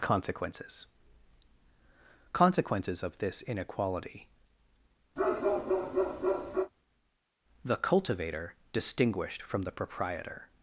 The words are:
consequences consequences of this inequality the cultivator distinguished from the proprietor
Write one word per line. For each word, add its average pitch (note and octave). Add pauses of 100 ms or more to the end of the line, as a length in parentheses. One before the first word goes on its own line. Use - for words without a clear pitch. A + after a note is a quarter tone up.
consequences - (1500)
consequences A#2
of F2+
this -
inequality F#2+ (3250)
the A#2+
cultivator E2+ (160)
distinguished G#2+
from -
the F2
proprietor - (120)